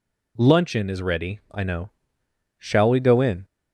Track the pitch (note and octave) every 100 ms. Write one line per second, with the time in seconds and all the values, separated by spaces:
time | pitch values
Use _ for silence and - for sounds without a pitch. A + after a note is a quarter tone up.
0 | _ _ _ - A#2+ E3 F3 A2+ G2 F#2
1 | F#2 E2+ E2+ G#2 _ G2+ F#2+ E2+ F#2 _
2 | _ _ _ _ _ _ - G#2+ A2 B2+
3 | B2+ A#2+ C3 F2+ F#2+ _ _